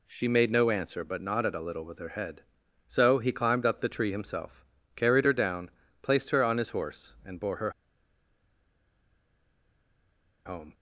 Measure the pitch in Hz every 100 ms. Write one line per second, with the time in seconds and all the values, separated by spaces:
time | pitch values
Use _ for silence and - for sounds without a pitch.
0 | _ - 123 120 117 117 117 104 85 90
1 | 80 90 95 110 110 85 85 80 80 82
2 | 85 107 92 76 _ _ _ _ _ -
3 | 123 131 120 120 117 123 120 - 117 -
4 | 110 98 101 87 80 - _ _ _ -
5 | 117 127 139 120 98 90 87 _ _ _
6 | - 139 - 139 117 117 113 98 76 -
7 | - - 95 90 101 92 107 - _ _
8 | _ _ _ _ _ _ _ _ _ _
9 | _ _ _ _ _ _ _ _ _ _
10 | _ _ _ _ - 87 78 _